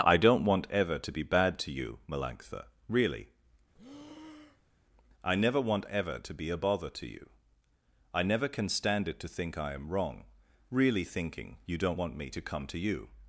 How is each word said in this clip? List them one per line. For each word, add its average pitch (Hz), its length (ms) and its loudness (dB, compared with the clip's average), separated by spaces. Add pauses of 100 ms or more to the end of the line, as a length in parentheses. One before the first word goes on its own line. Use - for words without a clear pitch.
I 87 140 8
don't 110 280 8
want 98 260 4
ever 87 260 2
to - 140 -6
be 76 100 -4
bad 87 380 2
to - 120 -8
you 62 280 -6 (100)
Melanctha, 67 540 -6 (260)
really. 98 440 0 (1900)
I 92 120 0
never 123 260 2
want 107 240 0
ever 87 320 -2
to - 160 -12
be 78 160 -6
a 85 80 -2
bother 90 320 0
to - 180 -12
you. - 220 -14 (840)
I 90 100 0
never 113 260 2
can 104 200 -4
stand 104 380 0
it 78 120 -6
to - 80 -10
think 85 300 -6
I 71 180 -4
am 71 160 -10
wrong; 87 340 -4 (460)
really, 123 340 2
thinking 78 600 -6
you 87 100 -2
don't 87 240 0
want 82 220 -4
me 71 140 -8
to 82 200 -10
come 71 160 -6
to - 120 -8
you. 85 320 -4 (180)